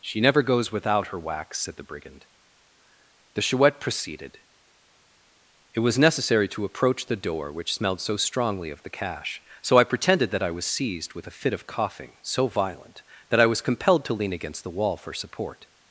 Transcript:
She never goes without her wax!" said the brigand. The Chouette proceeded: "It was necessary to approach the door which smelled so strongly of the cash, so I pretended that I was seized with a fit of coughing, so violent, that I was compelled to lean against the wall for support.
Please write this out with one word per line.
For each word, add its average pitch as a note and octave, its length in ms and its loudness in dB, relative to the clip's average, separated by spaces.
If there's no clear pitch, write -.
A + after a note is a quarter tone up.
She - 160 -6
never C#3 220 6
goes A#2+ 300 0
without G#2 380 0
her F#2 100 -8
wax!" D#2+ 400 -8
said - 180 -8
the - 60 -16
brigand. C#2 420 -18
The G#2+ 60 -2
Chouette C3+ 380 4
proceeded: D2+ 600 -6
"It A2+ 60 0
was A#2 180 2
necessary B2+ 480 4
to G2+ 180 -6
approach B2+ 400 0
the A#2+ 100 -2
door D#2+ 380 -6
which E2 220 -4
smelled F#2+ 260 -2
so - 160 -2
strongly G2 540 -2
of C#2+ 100 -14
the - 80 -14
cash, - 540 -8
so - 160 6
I B2 60 10
pretended B2+ 480 2
that G2 100 0
I F#2 80 0
was E2+ 160 -4
seized F#2+ 480 -4
with E2+ 140 -12
a - 100 -16
fit B2 160 0
of - 140 -8
coughing, - 560 -6
so - 240 0
violent, F#2+ 560 -4
that A2+ 100 4
I A#2 60 10
was A2+ 160 2
compelled D3 440 2
to A#2+ 100 -2
lean G2+ 180 -2
against D#2+ 300 -8
the F2+ 100 -8
wall F#2+ 240 0
for D#2 160 -12
support. - 540 -10